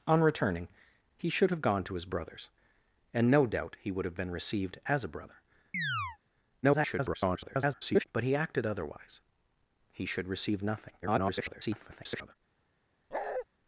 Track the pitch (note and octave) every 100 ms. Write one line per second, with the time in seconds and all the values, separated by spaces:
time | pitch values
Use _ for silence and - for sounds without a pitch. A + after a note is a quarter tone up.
0 | - E3 D#3 - A#2 F2 F2 - _ _
1 | _ _ E3+ - F#3 E3+ C3 G2 F2 F2+
2 | F2+ F2+ D#2+ - - _ _ _ _ _
3 | _ A#2+ A#2+ C#3+ B2 F2+ D#2 - G#2+ F#2+
4 | F2+ F2 F2+ F2 - G#2 F#2+ - - C#3+
5 | G2 D2+ D#2+ - _ _ _ - C6+ C6+
6 | C6+ A5+ _ _ _ _ C3+ D3 D3 -
7 | C3 - F#2+ F2+ - C3+ C#3+ - - -
8 | - A#2 B2 C#3 D#3 C#3+ A2 G2+ D2 -
9 | - - _ _ _ _ _ _ _ -
10 | F#2 - F2+ F#2+ - G2+ G2+ G2 - _
11 | F#2+ G#2 G2 F#2 - - - G2+ - -
12 | - - - - _ _ _ _ _ _
13 | _ - - B4+ - _